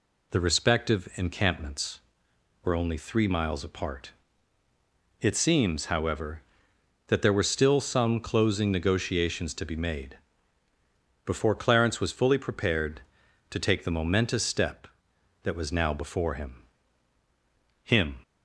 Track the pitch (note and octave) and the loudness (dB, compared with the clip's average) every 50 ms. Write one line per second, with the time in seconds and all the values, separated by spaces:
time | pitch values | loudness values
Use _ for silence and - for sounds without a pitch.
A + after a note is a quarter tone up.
0 | _ _ _ _ _ _ - F#2+ E2+ E2+ - - - B2 A#2 A#2 - - A2+ F#2+ | _ _ _ _ _ _ 0 2 2 2 2 4 4 4 4 4 4 0 0 0
1 | - - - - F#2 E2+ - - G#2+ F#2 E2 - D#2 C#2+ C#2+ - - - - - | 0 -8 -6 -4 -4 -4 -2 0 0 0 0 0 -8 -10 -8 -8 -8 -8 -10 -14
2 | _ _ _ _ _ _ _ _ _ _ _ _ _ F2+ F2 E2+ E2+ E2+ D#2+ D#2+ | _ _ _ _ _ _ _ _ _ _ _ _ _ 0 0 0 0 -2 -2 -4
3 | - - - A2+ A2 G2 F2+ E2 D#2+ D#2 D#2 D2 E2 E2 - - - D#2 C#2+ - | -8 -4 0 0 2 2 0 0 0 -2 -2 -6 -8 -12 -8 -8 -8 -6 -8 -10
4 | - - _ _ _ _ _ _ _ _ _ _ _ _ _ _ _ _ _ _ | -16 -20 _ _ _ _ _ _ _ _ _ _ _ _ _ _ _ _ _ _
5 | _ _ _ _ - G#2+ - - - D#3+ E3+ D#3 A#2 F#2 D#2 D2 - - F2 D#2+ | _ _ _ _ 0 0 0 2 0 2 4 4 2 2 0 -4 -4 -2 -2 0
6 | D#2 D#2+ D#2 D2+ D#2+ D2+ D#2 - _ _ _ _ _ _ _ _ _ _ _ _ | 0 -2 -2 -4 -6 -10 -10 -12 _ _ _ _ _ _ _ _ _ _ _ _
7 | _ - A2 G2+ - G#2+ G2 G2+ F#2+ - - - C#3 C3+ C#3+ C#3 - - - C3 | _ -2 -2 2 2 2 4 4 2 0 2 2 4 4 4 2 0 0 0 0
8 | A#2+ A2+ A2+ A2+ - - - A2+ A2 A2 G2+ G2 G#2+ G2+ F#2+ F2+ E2+ G2 F#2 F2+ | 2 2 0 -2 -2 0 2 2 4 2 2 0 0 2 0 2 2 2 2 2
9 | - - F#2+ F2 E2+ E2+ - - F2 D2+ - - F2+ D#2+ E2 D#2+ E2 E2+ D#2 C#2 | 0 -2 0 0 0 0 -2 -4 -6 -8 -6 -8 -8 -6 -6 -4 -4 -4 -4 -6
10 | C2+ C2+ - - _ _ _ _ _ _ _ _ _ _ _ _ _ _ _ _ | -10 -12 -16 -20 _ _ _ _ _ _ _ _ _ _ _ _ _ _ _ _
11 | _ _ _ _ _ - G2 - - A2 G2+ - - - A#2+ A#2 A#2 A#2 - - | _ _ _ _ _ -6 -4 0 0 0 0 2 2 4 4 6 4 4 2 -2
12 | G2 F2 - - B2 C3 C#3 C3 C3+ - G#2+ - - F#2 E2 D#2+ D#2 D2+ D2+ - | -4 -4 -2 0 2 2 2 2 0 -6 -6 -2 0 0 0 0 0 -4 -6 -10
13 | - _ _ _ _ _ _ _ _ _ - G2+ - - F#2+ F2+ - F2 E2 D#2+ | -18 _ _ _ _ _ _ _ _ _ -8 -4 0 0 0 0 0 -2 -2 0
14 | D#2+ E2 F#2 G#2+ A#2 A2+ - A2 - - - - F#2 D2+ - - - - _ _ | 0 2 2 2 2 2 -2 -2 -2 -2 0 0 0 0 -2 -12 -20 -20 _ _
15 | _ _ _ _ _ _ _ _ _ G2+ E2 E2+ D#2+ D2 F2 E2+ E2 D#2 D2+ C#2+ | _ _ _ _ _ _ _ _ _ -6 -4 -4 -4 -2 0 0 2 0 0 -2
16 | E2 - - F#2+ E2+ D#2+ C#2 C#2 D2 C2+ C2 - - _ _ _ _ _ _ _ | -6 -6 -4 -2 -2 -2 -4 -6 -8 -10 -12 -18 -20 _ _ _ _ _ _ _
17 | _ _ _ _ _ _ _ _ _ _ _ _ _ _ _ _ _ - B2 A2 | _ _ _ _ _ _ _ _ _ _ _ _ _ _ _ _ _ 2 4 4
18 | E2+ D2 C2 - - _ _ _ | 4 2 -4 -12 -18 _ _ _